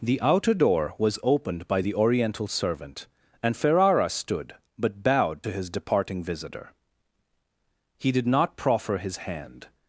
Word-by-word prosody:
The 125 +3 0
outer 190 - +4
door - - +2
was 110 0 +1
opened 90 -11 0
by 95 +1 +1
the 100 +3 -2
Oriental 110 -2 +1
servant, 75 -7 -4 0.4
and 115 0 +1
Ferrara 180 +8 +4
stood - - -4 0.2
but 100 0 -3
bowed 130 - +2
to - - -6
his 95 -2 -6
departing 95 +1 -2
visitor. 85 -2 -9 1.2
He 135 - 0
did 125 -2 0
not 130 +3 +2
proffer - - 0
his - - -6
hand. 60 0 -11
110 Hz, 145 wpm, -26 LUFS, 90-130 Hz, 1.2 s, outer